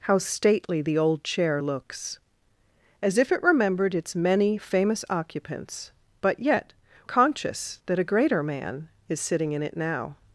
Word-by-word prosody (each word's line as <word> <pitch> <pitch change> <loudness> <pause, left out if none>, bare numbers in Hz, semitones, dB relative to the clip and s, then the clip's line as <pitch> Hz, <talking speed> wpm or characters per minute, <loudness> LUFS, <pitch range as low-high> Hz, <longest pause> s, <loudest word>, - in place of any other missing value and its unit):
How 200 -1 +5
stately 190 -3 +1
the 155 +1 -1
old 160 -1 +2
chair 155 -5 0
looks, 140 -3 -6 0.8
as 200 +2 +1
if 265 +8 +4
it 365 - +1
remembered 195 - +4
its 170 +2 -5
many 190 +4 +3
famous 200 +1 0
occupants, 165 -3 -6 0.3
but 195 -1 +1
yet 295 +5 +1 0.3
conscious 255 +4 +1
that 180 -2 0
a 185 - +3
greater 215 - +2
man 145 +1 -7 0.2
is 160 -3 -3
sitting 160 -3 -1
in 150 0 -3
it 150 - -6
now! 160 -2 -4
180 Hz, 150 wpm, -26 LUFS, 160-205 Hz, 0.8 s, How